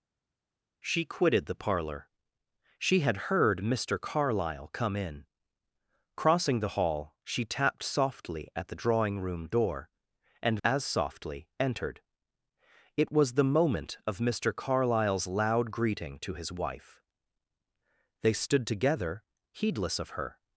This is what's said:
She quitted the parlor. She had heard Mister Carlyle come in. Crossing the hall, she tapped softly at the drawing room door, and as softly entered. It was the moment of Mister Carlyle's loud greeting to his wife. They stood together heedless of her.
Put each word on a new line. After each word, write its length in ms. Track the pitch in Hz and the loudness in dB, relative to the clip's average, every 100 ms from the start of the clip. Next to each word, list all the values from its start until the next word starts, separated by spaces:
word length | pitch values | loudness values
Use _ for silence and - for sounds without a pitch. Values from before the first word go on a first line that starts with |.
| _ _ _ _ _ _ _ _ | _ _ _ _ _ _ _ _
She 200 | - 170 | -4 -4
quitted 400 | 160 - 175 113 | -4 2 4 4
the 100 | 78 | 2
parlor. 540 | 90 - 92 78 73 - _ _ _ _ _ _ _ | -4 0 0 0 -6 -12 _ _ _ _ _ _ _
She 220 | - 185 | 0 2
had 320 | 131 101 - | 2 0 -2
heard 320 | 185 120 95 | 2 4 2
Mister 340 | 104 123 - 98 | 0 -2 -2 -4
Carlyle 720 | - 151 143 107 82 71 76 | -2 -2 0 0 -2 -4 -10
come 240 | - 113 101 | -4 -2 -2
in. 280 | 90 73 69 _ _ _ _ _ _ _ _ - | -4 -8 -16 _ _ _ _ _ _ _ _ 0
Crossing 420 | 156 175 - 120 | 2 2 2 0
the 160 | 101 | 0
hall, 400 | - 87 76 76 _ | 0 0 0 -8 _
she 220 | - - | -8 -6
tapped 400 | 117 - 139 - | -4 -2 -2 -2
softly 640 | - - 135 - - 80 73 | -6 0 -2 -2 -8 -8 -6
at 140 | - 92 | -10 -8
the 80 | |
drawing 460 | 87 117 113 107 101 | -2 2 2 2 -2
room 260 | 92 85 82 | -4 -4 -2
door, 420 | 117 104 71 - _ _ _ _ _ | 0 0 -2 -10 _ _ _ _ _
and 160 | 120 107 | -2 0
as 180 | 110 139 | 0 0
softly 640 | - - 73 - 80 73 - _ | 0 -2 -2 -6 -10 -10 -12 _
entered. 400 | 131 120 76 62 _ _ _ _ _ _ _ - _ - | -2 -2 -6 -8 _ _ _ _ _ _ _ -20 _ -2
It 160 | 151 | 2
was 220 | 151 135 | 4 4
the 200 | 123 135 | 4 4
moment 440 | 147 170 90 73 - | 4 4 2 -4 -6
of 140 | - 95 | -6 -2
Mister 340 | 120 117 117 | -2 0 -2
Carlyle's 760 | - - 131 127 113 107 95 92 | -2 0 2 2 2 2 0 -2
loud 420 | 98 107 117 120 | 0 2 2 0
greeting 480 | 104 113 104 78 71 | 0 0 0 -6 -8
to 120 | - | -8
his 160 | 80 82 | -8 -8
wife. 500 | 90 78 65 - - _ _ _ _ _ _ _ _ _ _ _ _ | -6 -6 -6 -16 -20 _ _ _ _ _ _ _ _ _ _ _ _
They 120 | 113 | 2
stood 340 | 107 - 139 113 | 2 0 0 0
together 560 | 104 131 151 85 98 _ _ _ | 0 0 0 -2 -4 _ _ _
heedless 480 | - 220 135 85 - | -4 -2 0 -2 -2
of 100 | 82 - | -6 -6
her. 220 | 65 - _ | -8 -10 _